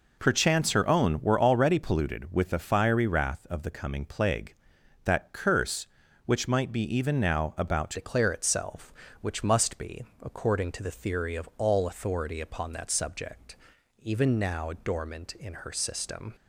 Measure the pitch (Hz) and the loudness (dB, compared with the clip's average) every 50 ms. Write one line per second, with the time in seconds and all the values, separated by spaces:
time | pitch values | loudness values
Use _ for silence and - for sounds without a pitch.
0 | _ _ _ _ - 143 127 - - 165 160 160 156 - - 107 95 - 156 175 | _ _ _ _ 2 2 4 4 4 4 4 4 2 4 2 2 4 4 4 4
1 | 135 87 78 - - 104 107 107 117 123 131 117 131 156 180 151 - - 95 80 | 4 4 2 2 2 2 4 6 6 6 6 6 4 4 4 2 2 0 0 2
2 | 76 65 60 57 67 82 87 87 90 - - - - - 110 101 107 113 117 117 | 2 0 -2 -6 -8 -2 0 0 2 2 0 -4 0 2 2 4 4 4 4 4
3 | 117 107 85 80 71 67 73 - - - 87 80 78 87 - - - 71 69 71 | 2 2 2 2 2 0 -2 -6 -8 -8 -8 -6 -6 -8 -8 -6 -6 -4 -4 -4
4 | 71 - - - 107 101 71 55 52 - - _ _ - _ _ _ - - _ | -6 -8 -2 0 2 2 2 0 -4 -12 -20 _ _ -20 _ _ _ -20 -20 _
5 | _ - 90 - - _ - - - 202 180 - 62 - - - - _ _ _ | _ 0 0 0 0 _ -16 -2 0 2 2 2 2 0 -4 -8 -8 _ _ _
6 | _ _ _ _ _ - 123 - - - 123 131 131 - 117 117 107 - 110 123 | _ _ _ _ _ 0 0 0 2 0 0 0 0 -2 -2 -4 -2 0 -2 -2
7 | 127 143 147 139 107 87 80 78 78 78 - - 92 90 90 78 78 - - - | 0 0 0 2 2 2 2 2 0 -2 -2 -4 -2 0 0 -2 -2 -4 -8 -10
8 | - - - 127 113 98 80 - - - - - 95 98 - - - - - - | -10 -2 0 2 2 2 0 0 -2 0 0 0 -2 -6 -12 -14 -18 -20 -20 -20
9 | - - - - - 104 - - - 104 110 120 - - - - - - 80 - | -20 -20 -18 -6 -6 -6 -4 -2 2 4 4 4 4 0 -2 -8 -10 -10 -10 -12
10 | 120 - _ _ - - - - - 113 104 98 92 87 - - 98 87 - - | -14 -16 _ _ -14 -12 -12 -2 0 2 2 2 0 -4 -4 -6 -8 -8 -8 -4
11 | - 104 90 90 85 82 85 82 80 - _ - 110 107 104 98 90 87 - - | -4 -2 -2 -2 -2 -2 -4 -6 -8 -10 _ -2 2 2 4 4 2 0 -6 -6
12 | - 104 92 87 78 76 82 80 78 - - - 85 82 80 82 82 - - - | -4 -2 -2 -2 -2 -4 -6 -6 -8 -8 -6 -8 -8 -6 -6 -10 -6 -4 -2 -2
13 | 85 76 - - - - - - - - - _ - - - _ _ _ _ _ | -2 -4 -6 -10 -10 -10 -12 -16 -20 -20 -20 _ -20 -20 -20 _ _ _ _ _
14 | - 110 110 107 139 135 120 110 101 92 85 80 80 80 85 - - - 90 82 | -6 -4 0 2 2 2 4 2 2 0 -2 -4 -4 -6 -8 -6 -4 -4 -4 -4
15 | 78 78 80 82 - - - - - 98 82 - - - - - - - - - | -4 -6 -10 -12 -12 -14 -14 -12 -12 -12 -12 -12 -12 -10 -6 -4 -6 -4 -4 -8
16 | - - - - - 113 - - _ | -8 -8 -8 -10 -10 -12 -14 -14 _